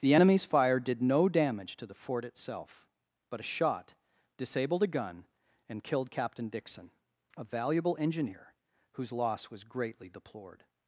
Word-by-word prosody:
The 140 +2 +7
enemy's 185 +4 +9
fire 130 -4 +5
did 125 -1 -3
no 140 +8 +6
damage 140 - +1
to - - -12
the 100 - -15
fort 120 +3 -5
itself, 120 - -10 0.4
but - - -8
a - - -12
shot - - -1 0.4
disabled 135 - -1
a 210 - +5
gun 105 - -5 0.4
and 110 -2 -10
killed 135 -4 -2
Captain 115 -1 -4
Dixon, 110 - -10 0.4
a - - -10
valuable 155 +10 0
engineer, 155 - -3 0.4
whose 130 -1 -7
loss 120 -3 -2
was 105 -3 -15
greatly 115 -4 -6
deplored. 90 - -18
130 Hz, 155 wpm, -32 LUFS, 115-155 Hz, 0.4 s, enemy's